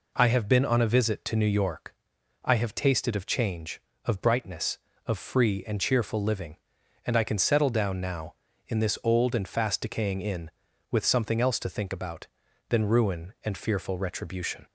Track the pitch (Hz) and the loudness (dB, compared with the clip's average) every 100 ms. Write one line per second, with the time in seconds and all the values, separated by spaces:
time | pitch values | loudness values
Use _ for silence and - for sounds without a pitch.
0 | _ - 120 123 104 127 135 120 113 123 | _ 2 4 4 4 4 4 2 4 2
1 | 113 101 - 113 107 101 95 76 - _ | 2 -2 -2 0 2 2 0 -2 -14 _
2 | _ _ _ _ - 120 113 - 139 131 | _ _ _ _ 0 0 0 0 0 0
3 | - 101 - - 110 87 80 - _ _ | -2 -4 -4 -2 -2 -2 -10 -14 _ _
4 | - 98 117 123 98 85 - - _ _ | -4 0 2 0 -4 -8 -6 -8 _ _
5 | - - - 131 117 98 - 107 - 127 | -4 -4 0 2 4 2 -4 -4 0 0
6 | 110 110 104 101 80 73 _ _ _ _ | 0 -2 0 -2 -6 -12 _ _ _ _
7 | - 117 110 104 - 147 143 110 101 92 | 0 0 0 -2 2 2 2 2 0 -2
8 | 92 85 82 _ _ _ - 113 110 - | -4 -6 -8 _ _ _ -4 0 0 0
9 | 113 117 123 113 98 - 107 - 110 - | 2 2 2 0 -2 -2 -2 -2 -4 -2
10 | 104 95 101 90 82 _ _ _ _ 123 | -2 -2 -2 -4 -6 _ _ _ _ -2
11 | - 123 110 117 127 - 110 - 101 90 | 2 0 0 0 0 -2 -4 -4 -4 -4
12 | 90 85 - _ _ _ _ 113 107 117 | -6 -8 -14 _ _ _ _ 0 4 4
13 | 107 85 87 - 110 98 - 98 - 90 | 4 0 -6 -6 -6 -4 -2 -2 -2 -4
14 | 92 - 92 92 87 - - | -4 -4 -6 -4 -6 -8 -14